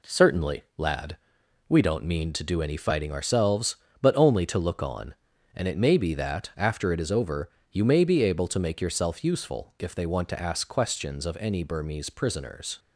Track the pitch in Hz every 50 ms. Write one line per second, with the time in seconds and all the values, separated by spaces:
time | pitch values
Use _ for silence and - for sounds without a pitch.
0 | _ - - - 185 165 - 87 78 73 69 - _ _ _ - 78 76 73 65
1 | - 76 82 _ _ _ _ _ _ _ _ _ _ _ 156 160 104 85 78 -
2 | - 82 85 80 80 82 76 - 78 78 90 82 78 73 76 76 - 110 - 78
3 | 76 76 73 71 - - 123 120 107 101 101 104 117 - - _ _ _ _ _
4 | - 135 - 139 156 151 120 95 87 - - 98 82 85 85 - - 67 60 52
5 | 52 - - _ _ _ _ _ _ _ _ - 90 92 - 85 113 139 180 170
6 | 98 82 78 69 69 69 71 85 - - - - 98 110 110 - - 92 85 85
7 | 82 78 101 117 117 82 73 71 - - _ _ _ _ _ 92 104 123 143 170
8 | 180 165 185 156 117 95 87 82 90 87 - 98 90 80 82 - 92 85 - -
9 | 87 85 80 - - 165 175 - - - 65 57 - - _ _ - - - 92
10 | 87 82 87 90 87 - 95 82 90 85 82 - - _ - - 117 - - -
11 | - 73 71 71 78 85 82 - 107 110 101 90 85 - 80 78 76 78 76 76
12 | 71 - _ - - 123 - 78 67 - - - - - - - _ _ _